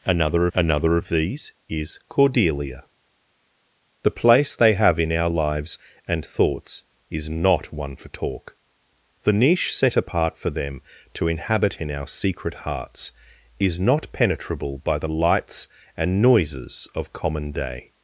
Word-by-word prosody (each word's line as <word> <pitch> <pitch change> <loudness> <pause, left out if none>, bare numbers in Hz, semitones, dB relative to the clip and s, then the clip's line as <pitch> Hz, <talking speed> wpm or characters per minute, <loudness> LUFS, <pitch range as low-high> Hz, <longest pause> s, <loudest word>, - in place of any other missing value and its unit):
Another 85 -1 +3
another 80 -1 +3
of 85 - -4
these 85 - -1 0.2
is 75 -1 -5
Cordelia. 80 - +2 1.2
The - - +4
place 120 +5 +5
they 110 -2 +6
have 95 -5 +4
in 80 -1 +1
our 85 +1 +2
lives 75 -1 -1 0.3
and 80 -2 -1
thoughts - - -1 0.3
is 80 -1 -4
not 80 +2 +1
one 70 -3 -7
for - - -16
talk. - - -7 0.7
The 105 - +5
niche 130 - +4
set 130 -3 +2
apart 80 -2 0
for - - -2
them 70 -2 -5 0.3
to 85 - -1
inhabit 100 +6 0
in 75 -2 -4
our 70 0 -6
secret 95 +2 -2
hearts - - -4 0.5
is 90 -3 +1
not 130 +12 +1
penetrable 70 -1 -1
by 75 +3 -1
the 80 - -4
lights 80 +2 +1 0.3
and 95 +3 +1
noises 80 - +3
of - - -5
common 75 -2 -4
day. 65 -3 -6
85 Hz, 145 wpm, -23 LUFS, 75-100 Hz, 1.2 s, they